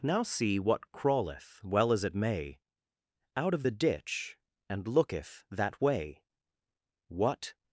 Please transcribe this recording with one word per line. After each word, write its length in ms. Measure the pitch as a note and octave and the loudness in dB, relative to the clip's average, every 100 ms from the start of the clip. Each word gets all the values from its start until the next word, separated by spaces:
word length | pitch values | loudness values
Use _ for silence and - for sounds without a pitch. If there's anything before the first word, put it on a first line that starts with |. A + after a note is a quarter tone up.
Now 200 | C#3 G3+ | 0 0
see 360 | A#3 - A2+ G2 | -2 -2 0 2
what 320 | G2 A2 - | 2 0 -2
crawleth, 720 | - C#3 C#3 F2 C#2 - - | -2 0 2 -2 -8 -16 -16
well 280 | G2 G2+ A#2 | 0 4 4
as 120 | A2 | 4
it 120 | F#2+ | 2
may, 420 | F#2 A2 F#2+ C#2+ - _ _ _ _ _ _ _ | 0 -2 -2 -6 -12 _ _ _ _ _ _ _
Out 200 | - E3+ | -4 -2
of 100 | F3 | 0
the 80 | C3 | -2
ditch, 640 | G#2+ D#3+ D#2 - - - - _ _ _ | 2 2 2 -6 -8 -8 -16 _ _ _
and 200 | G2+ G2 | -6 2
looketh 560 | C3+ D#3 E2+ - - _ | 2 2 -4 -8 -20 _
that 320 | G2 G2+ - | -2 -2 2
way. 440 | C#3 A#2+ D2+ C#2 _ _ _ _ _ _ _ _ _ | 0 0 -6 -12 _ _ _ _ _ _ _ _ _
What 460 | F2 A2+ - - - _ | 0 0 0 -10 -16 _